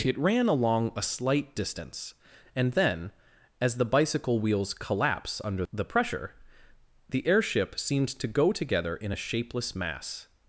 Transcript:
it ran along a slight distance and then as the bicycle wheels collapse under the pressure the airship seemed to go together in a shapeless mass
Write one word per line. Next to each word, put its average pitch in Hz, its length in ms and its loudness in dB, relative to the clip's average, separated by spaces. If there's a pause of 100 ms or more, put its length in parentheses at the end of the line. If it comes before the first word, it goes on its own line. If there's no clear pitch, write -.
it 127 120 2
ran 220 300 2
along 117 480 4
a 104 60 -2
slight 143 540 -2
distance - 580 -6 (420)
and 127 180 2
then 98 380 0 (480)
as 123 180 0
the 123 80 2
bicycle 131 540 2
wheels 104 340 2
collapse - 680 -2
under 95 280 -2
the 104 140 -4
pressure - 480 -2 (760)
the - 180 -2
airship 170 500 2
seemed 139 320 0
to - 180 -6
go 143 240 4
together 85 440 0
in 101 160 -6
a 98 60 0
shapeless 120 600 -6
mass 82 540 -8 (180)